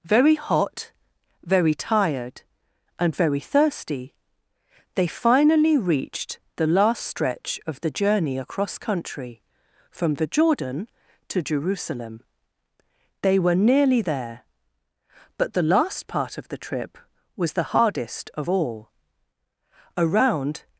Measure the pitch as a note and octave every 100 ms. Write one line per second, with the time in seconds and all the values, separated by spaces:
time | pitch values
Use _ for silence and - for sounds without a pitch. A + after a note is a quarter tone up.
0 | E3 A3 C#4+ D#4 - D#3+ G3 - - _
1 | _ _ _ _ E3+ F#3 E3 D3+ - A3
2 | F#3 C3+ B2 - _ _ _ _ _ -
3 | F3 D3+ D#3+ C#3+ - C#4 D4+ - - C3+
4 | B2+ _ _ _ _ _ _ _ _ -
5 | F3+ - A#3 C4 D4+ D#4+ D#4 D4+ F3+ C#3+
6 | - - - - _ - D#3 F3+ G#3 A#3
7 | - - D3 - - - - C#3+ D#3+ -
8 | G3+ G#3 D#3+ C3 B2+ - G3 - - F#3
9 | - - B2+ A#2 _ _ _ _ _ -
10 | E3 C#3+ D#3 - E4 D4 C3 C3+ A3 _
11 | _ _ _ F#3+ D#3 D3 E3 G3 - B2+
12 | A#2 A2+ _ _ _ _ _ _ _ _
13 | _ _ G3 F#3+ F3 F3 G#3+ C4+ C#4 B3+
14 | F#3+ C#3 A#2 A#2 _ _ _ _ _ _
15 | _ - - - - - D#3 G3 F4+ -
16 | - D#3 C3 - - C3+ - B2+ A#2 -
17 | _ _ _ - E3+ - D#3 A3+ A#3 E3
18 | A2+ - - - D3 F#3+ C#3 A2+ A2 _
19 | _ _ _ _ _ _ _ _ _ -
20 | E3 G3+ C4 D#3+ C3+ D3+ _